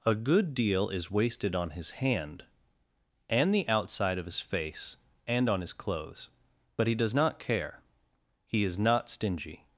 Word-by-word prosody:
A 115 -1 +4
good 150 - +2
deal 105 -5 +2
is 90 -3 -5
wasted 105 -2 0
on 85 -2 -2
his 85 +1 -5
hand, 115 - -2 0.8
and 180 - +4
the 200 -4 +2
outside 100 -3 +1
of 90 - -5
his 85 - -2
face, 80 0 -5 0.3
and 125 +1 +2
on 100 -4 +2
his 85 - -5
clothes, - - -7 0.5
but 115 - +2
he 115 - +3
does 110 -1 +1
not 155 +4 +3
care; - - -3 0.6
he 110 -2 +1
is 95 -2 -2
not 115 +3 +3
stingy. 90 -8 -4
110 Hz, 165 wpm, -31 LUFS, 90-120 Hz, 0.8 s, A